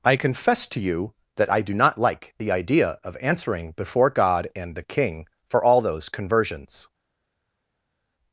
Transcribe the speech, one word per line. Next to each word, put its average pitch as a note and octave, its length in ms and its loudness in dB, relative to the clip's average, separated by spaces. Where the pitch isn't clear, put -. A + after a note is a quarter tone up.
I C3 120 4
confess C#3 560 0
to - 100 -6
you F#2 340 -2
that - 160 2
I G#2 100 2
do G2+ 120 -6
not A#2+ 260 2
like - 400 -2
the G#2 140 -2
idea F#2 500 0
of F#2 160 -12
answering G#2 540 -4
before B2 360 2
God F#2 460 2
and F2 220 -10
the F2 60 -12
king E2+ 440 -4
for A#2 120 2
all B2 200 6
those D#2+ 280 -4
conversions." G2 800 -4